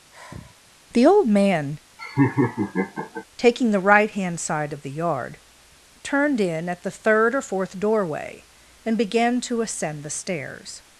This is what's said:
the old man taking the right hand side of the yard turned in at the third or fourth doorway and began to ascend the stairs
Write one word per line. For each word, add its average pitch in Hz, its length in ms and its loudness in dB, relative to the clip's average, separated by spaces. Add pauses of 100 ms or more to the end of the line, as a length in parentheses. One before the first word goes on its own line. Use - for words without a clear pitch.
(920)
the 240 120 6
old 370 220 8
man 185 520 2 (1600)
taking 240 320 2
the 208 100 2
right 208 300 4
hand 180 300 -6
side 151 340 -4
of 143 80 -14
the 143 80 -10
yard 143 480 -4 (640)
turned 285 400 0
in 170 280 -2
at 180 120 -6
the 190 80 -6
third 220 460 2
or 269 60 -2
fourth 190 380 -6
doorway 208 680 -2 (380)
and 226 140 -2
began 233 440 0
to 233 200 -4
ascend 156 400 -6
the 147 80 -10
stairs - 720 -10 (180)